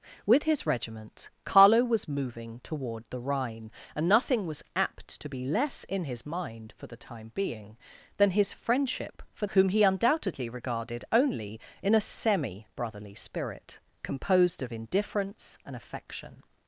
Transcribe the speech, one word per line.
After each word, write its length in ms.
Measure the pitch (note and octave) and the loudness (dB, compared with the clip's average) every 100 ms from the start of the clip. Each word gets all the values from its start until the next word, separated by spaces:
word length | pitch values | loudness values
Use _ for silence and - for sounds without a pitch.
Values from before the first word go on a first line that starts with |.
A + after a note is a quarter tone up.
| - - | -20 -8
With 180 | - C4+ | 4 4
his 220 | D#4 D4+ | 4 0
regiment 640 | - B2 - A2 A2 - - _ | 0 -2 -4 -10 -12 -12 -14 _
Carlo 380 | - G3 G3+ A3+ | 4 8 8 6
was 240 | B3 A3+ - | 2 0 0
moving 520 | C#3+ C3 A#2 A#2 A2+ | -2 -4 -6 -10 -12
toward 400 | - D3+ B2+ A2+ - | -8 -6 -4 -6 -8
the 80 | B2+ | -6
Rhine 500 | B2+ C#3 B2 A2+ A2 - - | -2 -2 -2 -6 -14 -16 -10
and 160 | - E3+ | -2 4
nothing 380 | G#3+ - A#3+ F3 | 4 4 -2 0
was 160 | D3+ - | -4 -4
apt 460 | F3 F#3+ - - - | -4 -4 -6 -10 -8
to 80 | C#3 | -6
be 160 | B2+ | -6
less 400 | B2+ F#3 C#4 - | -2 -2 -2 -4
in 220 | - G3 D3+ | -4 -4 -4
his 200 | A#2+ D3 | -6 -6
mind 460 | E3+ D3 A2+ A2 - | -6 -6 -10 -14 -14
for 80 | C3 | -14
the 100 | A#2 | -12
time 360 | - A#2 A2+ | -12 -12 -8
being 420 | F#3+ G3 A2 G2+ A2+ - - - - | -4 -4 -4 -12 -20 -20 -20 -20 2
than 140 | G3+ | 4
his 240 | F#3 G3 | 4 2
friendship 680 | - - C4 C4+ - G#2+ - - | 0 0 0 0 -4 -8 -12 -18
for 120 | - G3 | -6 2
whom 160 | F#3+ F#3+ | 4 4
he 140 | G#3 | 6
undoubtedly 680 | G3+ F#3+ A#3 D#4 F#3+ - A#2 | 4 4 2 2 -2 -4 -6
regarded 560 | B2 B2+ A#2 A2+ A#2+ - | -4 -4 -4 -4 -8 0
only 520 | A#3 C#4+ C3+ G#2 A2 - - | 2 2 -2 -6 -10 -16 -4
in 140 | G3 | 2
a 60 | A3 | 4
semi 640 | - - A3+ G3 B2 F#2 - | 4 4 4 2 -2 -6 -12
brotherly 400 | - A#2 G#2 G#2 | -6 -6 -6 -10
spirit 640 | G2+ - F3 B2+ F#2+ - - _ _ | -6 -4 -2 -6 -6 -12 -16 _ _
composed 600 | - C#3 - F#3 F3+ - | -8 -6 2 4 4 2
of 120 | B2 | -6
indifference 840 | A2+ A2+ F#3+ G#3 G#3 G3 - - - | -6 -2 -2 0 -4 -4 -6 -6 -6
and 80 | - | -8
affection. 680 | B2 - C3+ - - - C3 - _ | -12 -10 -12 -10 -14 -14 -18 -20 _